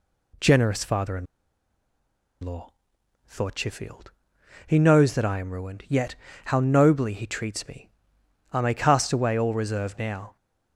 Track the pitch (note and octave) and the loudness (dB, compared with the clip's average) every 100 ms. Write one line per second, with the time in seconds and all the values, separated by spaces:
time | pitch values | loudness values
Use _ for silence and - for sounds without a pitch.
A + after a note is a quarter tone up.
0 | _ _ _ - - C3+ A2+ G2+ - G#2+ | _ _ _ -2 4 4 4 -2 -4 -4
1 | G2 F#2 F2+ _ _ _ _ _ _ _ | -4 -8 -12 _ _ _ _ _ _ _
2 | _ _ _ _ F2+ F2 - _ _ _ | _ _ _ _ -10 -10 -14 _ _ _
3 | _ _ _ - G2 - - - - - | _ _ _ -8 -8 -6 -10 -10 -16 -16
4 | - _ _ _ _ - - D#3 D#3+ D3+ | -20 _ _ _ _ -20 0 4 6 6
5 | C#3+ - G#2+ G2 F#2 F#2 F#2 G2 - C3+ | 4 2 -2 -4 -8 -10 -10 -14 -4 -4
6 | B2 - - - - C3 C3 C#3 D3 C#3+ | -4 -12 -20 -18 -4 0 4 6 6 4
7 | A#2 G2+ A2+ - A2 - - - _ _ | -2 -6 -10 -8 -8 -10 -14 -20 _ _
8 | _ _ _ _ _ B2+ A#2+ A#2 D#3+ C3+ | _ _ _ _ _ -2 -2 0 2 2
9 | - B2 A#2+ A2+ A2+ A2 G#2+ G#2+ G2+ - | 2 -2 0 0 -2 -2 -4 -4 -6 -6
10 | A2 G2 G2+ _ _ _ _ | -8 -8 -14 _ _ _ _